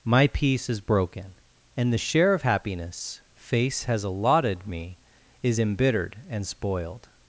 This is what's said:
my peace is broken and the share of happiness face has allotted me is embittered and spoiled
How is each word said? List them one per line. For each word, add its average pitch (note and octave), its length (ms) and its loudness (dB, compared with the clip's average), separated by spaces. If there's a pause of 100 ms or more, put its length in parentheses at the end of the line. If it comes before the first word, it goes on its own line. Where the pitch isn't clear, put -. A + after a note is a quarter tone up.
my B2 240 4
peace C3+ 420 0
is G#2+ 120 -2
broken F#2 540 0 (420)
and B2 160 2
the A2+ 40 2
share F3 360 4
of F3 100 -2
happiness F#2+ 800 -4 (140)
face B2+ 480 -2
has A2 200 -2
allotted G2+ 640 0
me F2 320 -8 (460)
is A2+ 180 2
embittered G#2+ 580 0 (120)
and G2+ 180 -6
spoiled F#2 640 -6 (200)